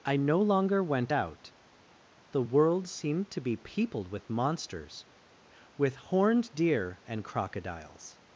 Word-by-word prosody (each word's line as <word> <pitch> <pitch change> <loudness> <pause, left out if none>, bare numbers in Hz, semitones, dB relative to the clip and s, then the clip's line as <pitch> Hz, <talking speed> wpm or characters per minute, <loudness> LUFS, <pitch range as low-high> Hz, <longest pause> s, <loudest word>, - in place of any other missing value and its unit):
I 140 0 +2
no 150 +6 +3
longer 195 -1 +4
went 135 -8 0
out; - - -2 0.8
the 135 -3 +1
world 155 +9 +4
seemed 180 +3 -3
to - - -5
be 120 -4 -2
peopled 110 - -4
with 100 -1 -10
monsters, 130 +8 -3 0.7
with 140 -2 +1
horned 220 +9 +2
deer 100 - +1
and 110 -3 -6
crocodiles. - - -8
150 Hz, 130 wpm, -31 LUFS, 120-190 Hz, 0.8 s, longer